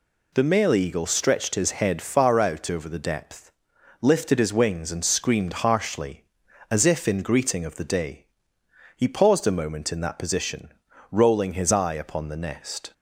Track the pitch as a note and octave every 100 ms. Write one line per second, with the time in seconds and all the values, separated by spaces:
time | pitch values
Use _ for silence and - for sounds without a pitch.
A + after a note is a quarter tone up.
0 | _ _ _ - C#3 F#3+ G3+ G#2+ F2+ F2
1 | E2+ - - B2+ - - F2+ - G#2 E2+
2 | - - B2+ A#2 G2+ D#2 - E2+ D#2 D#2+
3 | E2+ D2+ - - _ _ _ _ _ _
4 | B2 D#3+ - B2 G#2 G#2 A#2 E2+ D#2+ E2+
5 | - - - A2+ F2+ - A#2 A2+ - -
6 | C#2+ D2+ _ _ _ - - A2 D3 D#3+
7 | - G2 F#2 B2 B2 F#2 D#2+ - - F#2
8 | D#2 - _ _ _ _ _ _ - _
9 | B2 - G3+ G3 G#2+ F2+ D#2 D#2 D2+ E2
10 | E2+ - E2+ F2+ - - - _ _ -
11 | - G2 A#2 G#2+ F#2+ F2+ F2 G#2 F2 D#2
12 | D2+ D#2+ D2+ D#2 E2 C#2 - - - _